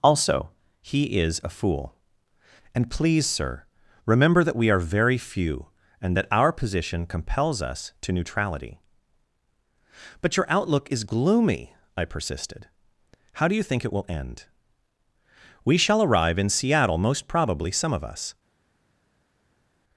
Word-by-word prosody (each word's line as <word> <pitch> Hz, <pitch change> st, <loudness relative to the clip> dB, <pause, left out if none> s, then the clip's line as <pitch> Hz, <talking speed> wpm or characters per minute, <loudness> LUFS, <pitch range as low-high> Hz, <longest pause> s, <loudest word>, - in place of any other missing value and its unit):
Also, 145 Hz, -1 st, +4 dB, 0.3 s
he 140 Hz, -6 st, -1 dB
is 80 Hz, -1 st, 0 dB
a -, -, -6 dB
fool. -, -, -3 dB, 0.8 s
And 120 Hz, -1 st, 0 dB
please, 160 Hz, +1 st, +2 dB
sir, 65 Hz, -2 st, -2 dB, 0.4 s
remember 155 Hz, +10 st, +6 dB
that 170 Hz, -, -1 dB
we 115 Hz, -1 st, +3 dB
are 100 Hz, -3 st, +5 dB
very 110 Hz, +9 st, +2 dB
few, 85 Hz, -, -5 dB, 0.3 s
and 90 Hz, 0 st, -1 dB
that 95 Hz, -, +1 dB
our 150 Hz, +6 st, +5 dB
position 95 Hz, -, -4 dB
compels 85 Hz, -1 st, -2 dB
us -, -, -7 dB
to 95 Hz, -, -3 dB
neutrality." 90 Hz, +3 st, -4 dB, 1.4 s
"But -, -, 0 dB
your -, -, +3 dB
outlook 155 Hz, -6 st, +1 dB
is 120 Hz, -5 st, -1 dB
gloomy," 185 Hz, -, +1 dB, 0.2 s
I -, -, -1 dB
persisted. -, -, -8 dB, 0.7 s
"How 155 Hz, -, +2 dB
do 195 Hz, -, +1 dB
you 215 Hz, -, +1 dB
think 125 Hz, -9 st, -3 dB
it -, -, -4 dB
will 100 Hz, -1 st, -3 dB
end?" 65 Hz, -8 st, -9 dB, 1.2 s
"We 145 Hz, +8 st, +4 dB
shall 210 Hz, +5 st, +5 dB
arrive 85 Hz, -, +3 dB
in 100 Hz, 0 st, +1 dB
Seattle 130 Hz, -, +3 dB
most 115 Hz, +11 st, -1 dB
probably, 155 Hz, -, 0 dB
some -, -, 0 dB
of -, -, -3 dB
us. -, -, -8 dB
115 Hz, 140 wpm, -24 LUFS, -, 1.4 s, remember